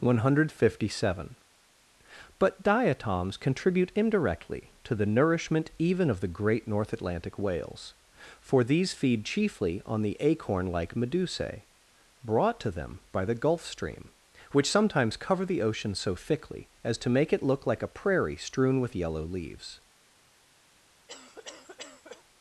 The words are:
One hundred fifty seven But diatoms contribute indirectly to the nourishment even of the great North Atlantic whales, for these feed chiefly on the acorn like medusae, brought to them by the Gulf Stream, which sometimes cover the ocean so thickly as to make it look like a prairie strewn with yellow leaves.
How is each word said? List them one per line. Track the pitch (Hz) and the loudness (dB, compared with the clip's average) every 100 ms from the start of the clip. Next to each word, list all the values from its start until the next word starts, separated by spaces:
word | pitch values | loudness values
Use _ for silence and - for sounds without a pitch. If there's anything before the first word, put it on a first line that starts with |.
One | 123 120 | 4 4
hundred | 123 143 156 | 4 4 2
fifty | - - - 107 | 2 2 2 -4
seven | - 107 95 - - _ _ _ _ _ _ - - - - | 0 -2 -2 -8 -16 _ _ _ _ _ _ -20 -20 -20 2
But | 190 - | 2 2
diatoms | 202 214 226 127 110 90 92 - | 2 4 4 0 0 0 -2 -2
contribute | 139 131 190 180 180 | -2 0 2 2 2
indirectly | - 226 214 117 80 - 65 - - | 2 2 2 0 -2 -6 -12 -12 -20
to | - | -6
the | 110 | 0
nourishment | 104 110 160 165 - 160 160 - | 2 4 4 2 0 -2 -2 -2
even | 165 185 170 | 0 2 2
of | 95 | 0
the | 95 | -4
great | 85 104 113 - | 0 0 0 0
North | 104 107 | -2 -2
Atlantic | - 95 85 95 - | -4 -4 -4 -8 -4
whales, | 98 85 - - - - _ - - - | -2 -2 -4 -12 -18 -20 _ -20 -20 -20
for | - 135 | 0 2
these | 117 156 185 | 4 2 0
feed | - 135 113 104 | 0 0 2 0
chiefly | - 208 - 92 90 | -2 -2 0 -2 -2
on | - 110 | -4 -2
the | 104 - | 0 0
acorn | 147 160 - 95 | 0 0 0 -2
like | 92 87 87 | 0 -2 -2
medusae, | 117 120 170 180 - - - - _ _ _ _ _ | -2 -2 -2 -2 -4 -6 -8 -18 _ _ _ _ _
brought | 113 113 208 214 | 0 2 2 0
to | 120 | -6
them | 82 64 - _ | -6 -10 -12 _
by | 98 | -4
the | 95 | -2
Gulf | 117 143 170 | 0 0 0
Stream, | - - 80 - - _ _ - - | -4 -8 -8 -8 -18 _ _ -20 0
which | 139 139 | 2 4
sometimes | 202 214 156 113 - | 4 4 4 2 -2
cover | - 185 | -2 0
the | 185 185 | 0 0
ocean | 110 107 107 | 0 0 -4
so | 95 - 90 | -4 -4 -4
thickly | - 147 - 98 - _ | -2 -4 -2 -14 -14 _
as | 120 117 | -4 -2
to | 127 | 2
make | 123 156 | 2 2
it | 196 | 2
look | 135 131 - | 2 0 0
like | 110 | -2
a | 104 | -4
prairie | - 202 180 90 73 | -2 0 2 0 -4
strewn | - - 131 131 | -6 2 2 2
with | 120 92 | 0 -2
yellow | 85 80 | -2 -4
leaves. | 80 92 73 50 - - _ _ _ _ _ _ _ _ _ _ _ _ _ - 254 - - 311 - - 285 - - - _ _ | -4 -6 -8 -12 -16 -18 _ _ _ _ _ _ _ _ _ _ _ _ _ -20 -20 -20 -18 -20 -20 -20 -20 -20 -20 -20 _ _